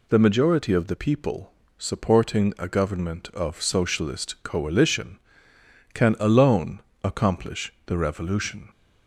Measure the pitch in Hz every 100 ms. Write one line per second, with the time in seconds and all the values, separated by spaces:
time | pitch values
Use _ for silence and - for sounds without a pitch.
0 | _ 113 110 104 156 170 - 90 90 87
1 | 139 147 - - - _ _ _ - 92
2 | - 113 110 110 101 - 90 101 98 92
3 | 87 85 - - 80 - - 95 90 -
4 | 78 - - - - 87 76 90 160 -
5 | - 98 _ _ _ _ _ _ _ -
6 | 117 104 107 113 139 104 78 95 _ _
7 | 98 - 104 90 - - - _ - 87
8 | 78 78 85 101 - 101 - _ _ _